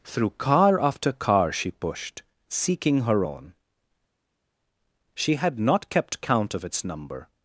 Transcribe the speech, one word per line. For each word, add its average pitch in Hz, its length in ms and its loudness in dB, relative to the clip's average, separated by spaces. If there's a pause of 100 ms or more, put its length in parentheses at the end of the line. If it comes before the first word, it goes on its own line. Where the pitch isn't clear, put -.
Through 113 280 -2
car 180 480 4
after 139 320 0
car 98 400 2
she - 200 -4
pushed, - 520 -8 (260)
seeking 151 520 0
her 110 220 2
own. 76 320 -6 (1600)
She - 220 -2
had 139 240 -2
not 135 300 0
kept - 320 -2
count 110 320 0
of 90 120 -6
its - 180 -6
number. 71 440 -8 (160)